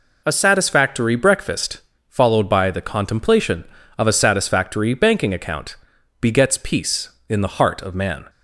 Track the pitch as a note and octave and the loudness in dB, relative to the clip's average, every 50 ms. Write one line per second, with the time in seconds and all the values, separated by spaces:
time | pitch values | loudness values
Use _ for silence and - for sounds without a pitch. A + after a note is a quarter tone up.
0 | _ _ _ _ _ D3+ D3+ - - G3 G3 F#3+ F3 - - C#3+ C3+ C3 - - | _ _ _ _ _ -4 -2 2 2 2 2 2 0 0 2 2 2 2 -2 -2
1 | A#2 A2+ A#2 A#2+ A#2+ G3 G3 - - - F2 - - - - - _ _ _ _ | 0 0 0 2 4 2 2 2 -2 -8 -8 -6 -8 -10 -10 -16 _ _ _ _
2 | _ _ _ - B2+ A#2 A2+ A2 G#2 F2+ G#2+ G2 F#2+ F#2+ F2+ F2+ - - - G#2+ | _ _ _ 2 2 4 4 2 2 2 2 2 2 0 -2 -4 -8 -6 -4 -4
3 | G2 - A2 A2+ - - A3+ A3 - - F#2 E2 - - - - - _ _ - | -4 -2 -4 -2 2 2 2 2 2 0 -4 -6 -6 -18 -20 -20 -20 _ _ 0
4 | A2 A2 G2+ - - A2+ G2+ G2 - - - F#2 F#2 - - G#2+ G#2+ A#2 C3 - | 0 2 2 4 2 2 2 0 0 0 0 0 0 -2 -4 -2 -2 -2 0 2
5 | G#3 A3 A3+ F#3+ - G#2+ F#2 F2 - - D#2+ C#2+ - - - - _ _ _ _ | 2 2 2 2 0 -2 -4 -4 -6 -8 -8 -8 -10 -14 -18 -20 _ _ _ _
6 | _ _ _ _ - A#2 A2+ C3+ C3+ B2+ - - - - - B2+ - - - - | _ _ _ _ -2 2 4 4 2 2 0 -6 -4 -4 -4 -4 -2 -4 -6 -6
7 | - - _ _ _ _ A2+ G#2 G2+ - - - C#3+ F#2 - - - F#2+ F2 F#2 | -8 -12 _ _ _ _ -2 -2 -2 -4 0 0 0 0 0 -6 -12 -8 -6 -4
8 | G2 F#2+ D#2+ B1+ - - _ _ | -4 -4 -4 -8 -12 -20 _ _